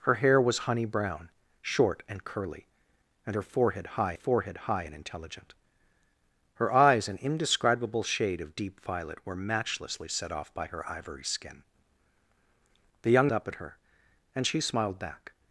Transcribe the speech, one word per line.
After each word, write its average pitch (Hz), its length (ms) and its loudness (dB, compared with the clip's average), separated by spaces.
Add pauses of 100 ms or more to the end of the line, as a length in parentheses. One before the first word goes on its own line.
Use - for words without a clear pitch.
Her 127 140 4
hair 135 260 8
was 120 180 4
honey 117 260 0
brown, 98 440 -4 (320)
short - 480 2
and 101 140 -10
curly, 90 440 -8 (580)
and 104 100 -6
her 104 60 0
forehead 101 460 0
high 92 260 -2
forehead 101 460 -2
high 92 260 -2
and 76 120 -12
intelligent. - 580 -14 (1000)
Her 113 180 0
eyes, 127 360 6
an 98 80 -6
indescribable 120 840 0
shade 92 380 0
of 76 140 -10
deep 98 300 -6
violet, 82 400 -6
were 95 100 -8
matchlessly 98 760 -4
set - 220 -6
off 76 240 -6
by 82 120 -6
her 80 220 -8
ivory 73 360 -10
skin. - 380 -8 (1400)
The 117 80 2
young 131 200 6
up 107 160 -2
at 95 80 -8
her, - 220 -14 (580)
and 131 100 -2
she 160 140 0
smiled 104 400 -2
back. 80 320 -12 (180)